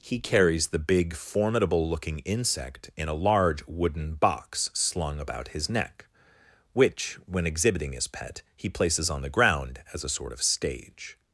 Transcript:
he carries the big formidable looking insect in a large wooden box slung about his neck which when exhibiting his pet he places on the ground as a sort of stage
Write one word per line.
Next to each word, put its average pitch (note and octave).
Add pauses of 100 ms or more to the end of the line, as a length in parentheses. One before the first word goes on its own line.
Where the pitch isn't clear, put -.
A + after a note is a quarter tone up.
he B2
carries F2
the E2+
big E2+
formidable G2
looking D#2+
insect E2+
in D#2
a D#2
large F2+
wooden D#2+
box -
slung D2
about A#1+
his -
neck - (680)
which -
when F2+
exhibiting D#2+
his A#1+
pet - (160)
he -
places E2+
on C#2+
the C#2
ground C#2+ (140)
as -
a C#2
sort B1
of A#1
stage - (140)